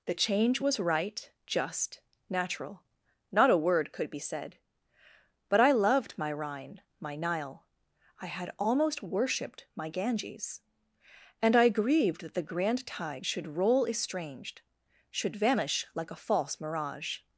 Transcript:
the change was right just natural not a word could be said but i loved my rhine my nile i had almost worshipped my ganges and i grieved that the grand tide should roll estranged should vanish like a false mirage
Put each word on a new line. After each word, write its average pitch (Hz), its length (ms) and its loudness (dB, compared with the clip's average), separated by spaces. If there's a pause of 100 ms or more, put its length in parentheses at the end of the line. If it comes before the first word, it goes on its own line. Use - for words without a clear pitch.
the 175 100 -2
change 226 440 2
was 277 200 0
right 170 520 -2 (140)
just - 560 -4 (280)
natural 180 540 -6 (480)
not 233 200 6
a 185 60 6
word 160 360 2
could 156 160 -4
be 147 100 -8
said 147 380 -8 (880)
but 208 140 6
i 277 100 8
loved 233 460 2
my 151 160 -2
rhine 143 480 -8 (180)
my 147 160 -8
nile 160 520 -4 (520)
i 196 60 -8
had 175 320 -8
almost 285 460 2
worshipped 196 720 -2
my 160 140 -6
ganges - 720 -4 (800)
and 226 140 4
i 240 140 8
grieved 220 520 2
that 160 120 -10
the 185 80 0
grand 185 460 -2
tide 151 400 -8
should 156 320 -6
roll 233 280 4
estranged 170 760 -6 (500)
should - 240 -4
vanish 208 580 0
like 165 180 -6
a 170 40 -8
false - 460 -2
mirage 156 580 -6 (180)